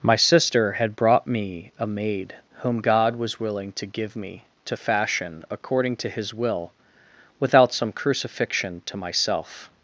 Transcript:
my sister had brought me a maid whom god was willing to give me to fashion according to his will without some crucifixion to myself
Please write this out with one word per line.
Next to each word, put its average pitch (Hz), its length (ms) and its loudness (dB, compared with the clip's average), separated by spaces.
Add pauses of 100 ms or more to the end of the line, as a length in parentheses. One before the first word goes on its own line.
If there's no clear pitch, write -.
my 117 120 6
sister 113 580 4
had 110 220 -2
brought 113 320 4
me 101 500 -4
a 113 80 -2
maid 104 480 -4 (280)
whom 120 180 0
god 113 380 2
was 117 220 -4
willing 101 340 -4
to - 120 -8
give 104 300 -6
me 92 300 -10 (200)
to 123 100 -4
fashion 101 760 -2
according 127 480 -2
to 120 100 -6
his 104 260 -6
will 107 380 -4 (640)
without 131 360 6
some 110 180 -2
crucifixion - 960 -4
to - 100 -10
myself 90 760 -4 (140)